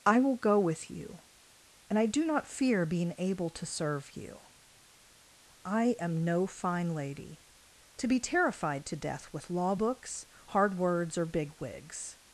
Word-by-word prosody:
I 210 +4 +9
will 265 0 +4
go 210 -3 +5
with 165 -5 0
you, - - -12 0.7
and 215 0 +3
I 220 - +6
do 290 +8 +2
not 305 -3 +1
fear 240 -10 +2
being 170 +1 -1
able 180 -1 -1
to 170 - -9
serve 150 -3 -3
you. - - -13 1.2
I 225 +5 +2
am 165 -1 -1
no 170 +3 +2
fine 175 -3 -2
lady, 145 +3 -8 0.6
to 260 - -1
be 255 +1 +4
terrified 220 - +1
to - - -4
death 150 - -7
with 155 0 -10
law 180 +2 +1
books, 230 +5 -2 0.2
hard 200 -2 +3
words, 175 -2 +1
or 170 - +1
big 160 -3 -3
wigs." - - -9
180 Hz, 160 wpm, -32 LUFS, 165-220 Hz, 1.2 s, I